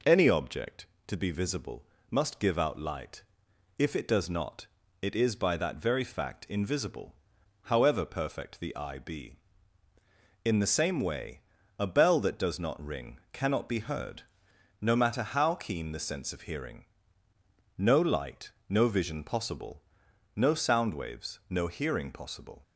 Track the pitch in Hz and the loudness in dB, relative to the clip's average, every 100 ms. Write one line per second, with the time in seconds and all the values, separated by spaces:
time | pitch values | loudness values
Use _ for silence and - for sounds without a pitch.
0 | 147 180 143 82 65 67 55 - - _ | 8 8 8 6 2 -8 -8 -12 -20 _
1 | - 92 92 80 90 87 - 58 _ _ | -8 -2 -2 -2 -2 -4 -8 -12 _ _
2 | _ 120 151 - 101 82 78 60 76 69 | _ -2 -2 0 2 2 -2 -2 -6 -8
3 | 58 - _ _ _ _ _ - 143 - | -12 -18 _ _ _ _ _ -2 0 0
4 | - 107 82 87 64 - - _ _ _ | 2 2 2 -2 -4 -8 -20 _ _ _
5 | 98 101 123 101 92 85 85 71 113 127 | -4 2 0 2 0 0 -4 -2 -2 0
6 | 123 - 69 - - 101 104 143 110 57 | -2 -6 -6 -8 -6 -2 -2 -2 -4 -10
7 | 50 - _ _ _ _ - 117 139 117 | -14 -18 _ _ _ _ 0 4 6 4
8 | 80 92 76 - - - 85 - 71 69 | -2 -4 -4 -6 -12 -8 -8 -6 -8 -8
9 | 65 78 58 - _ _ _ _ _ _ | -10 -10 -12 -18 _ _ _ _ _ _
10 | _ _ _ _ 113 107 101 - 170 175 | _ _ _ _ 0 2 2 2 2 0
11 | 92 71 55 62 _ _ _ - 98 139 | -2 -4 -8 -14 _ _ _ -6 0 6
12 | 170 165 98 - 92 85 82 - 73 71 | 6 6 2 0 -2 0 -6 -6 -8 -8
13 | 60 60 _ - 135 139 - 117 - 139 | -10 -16 _ -4 0 0 -2 -4 -2 -6
14 | 52 - - _ _ _ _ _ 110 120 | -6 -12 -20 _ _ _ _ _ 2 4
15 | 120 117 107 143 156 170 - 87 80 78 | 2 0 -2 0 0 0 -6 -6 -4 -6
16 | - 71 65 - - 76 62 58 - _ | -6 -6 -8 -12 -8 -8 -8 -14 -20 _
17 | _ _ _ _ _ _ _ - 104 139 | _ _ _ _ _ _ _ 2 6 6
18 | 175 82 71 - - _ _ 101 117 98 | 4 0 -2 -12 -18 _ _ 4 6 4
19 | 80 78 76 117 - 78 53 - _ _ | 0 -6 -4 -4 -4 -8 -8 -12 _ _
20 | _ _ _ - 131 160 - 117 113 76 | _ _ _ 0 2 2 2 2 2 -4
21 | 60 58 - - _ 90 85 - 151 113 | -8 -10 -14 -18 _ -2 -2 -2 -2 -2
22 | 69 - - - - - _ | -4 -10 -12 -12 -14 -18 _